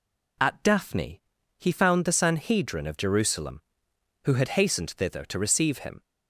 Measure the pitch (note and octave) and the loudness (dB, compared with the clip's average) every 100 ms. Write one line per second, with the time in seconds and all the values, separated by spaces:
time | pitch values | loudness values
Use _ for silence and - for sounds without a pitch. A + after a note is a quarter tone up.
0 | _ _ _ _ C3+ - G#3 G#3 - F#2 | _ _ _ _ -2 2 2 2 0 -6
1 | C2+ E2+ _ _ _ _ F3+ - F#3 F3+ | -6 -10 _ _ _ _ -4 2 4 4
2 | F3 - E3+ E3 - A3 B2+ E2 D2+ D2+ | 2 2 2 0 0 -2 -2 -4 -6 -4
3 | G2 G#2 A2 - C#2+ B1+ _ _ _ _ | 2 2 2 -2 -6 -12 _ _ _ _
4 | _ _ - B2+ C3 - G3 - D#2+ - | _ _ 0 0 0 2 0 0 -6 -4
5 | F2+ C#2+ C#2+ F#2 G#2 - D#3+ C3 - - | -4 -4 -8 -4 0 0 0 -2 -10 -14
6 | _ _ | _ _